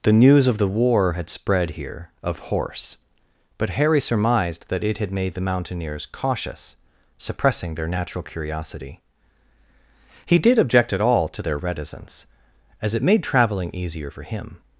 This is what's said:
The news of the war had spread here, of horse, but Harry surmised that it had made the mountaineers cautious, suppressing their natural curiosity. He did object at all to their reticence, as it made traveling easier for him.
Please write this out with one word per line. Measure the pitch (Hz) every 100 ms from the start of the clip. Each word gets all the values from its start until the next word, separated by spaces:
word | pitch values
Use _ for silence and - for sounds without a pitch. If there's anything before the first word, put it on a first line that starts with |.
The | 113
news | 110 127 143 127
of | 107
the | 98
war | 104 123 113 92
had | 87 82
spread | - - 95 87
here, | 76 71 - 85 _
of | 90 85
horse, | - 95 65 - - - _ _ _ _ _ _
but | 107
Harry | 85 151 156
surmised | - 113 110 120 87 82 -
that | 92
it | 107 107
had | 98
made | 98 92
the | 92
mountaineers | 95 92 87 87 80 76 -
cautious, | - 135 120 - - - - _ _ _ _
suppressing | - - 139 - 85 80
their | 80
natural | 90 90 90
curiosity. | - 85 76 78 78 76 69 85 _ _ _ _ _ _ _ _ _ _ _ - -
He | 175
did | 220 247
object | 139 123 117
at | 95
all | 110 113 80
to | -
their | 85 73
reticence, | 87 76 73 - - - - _ _ _ _ _
as | 107
it | 107
made | 156 208
traveling | - 135 113 101 87
easier | 90 90 80 71
for | 67
him. | 73 110 80 85 _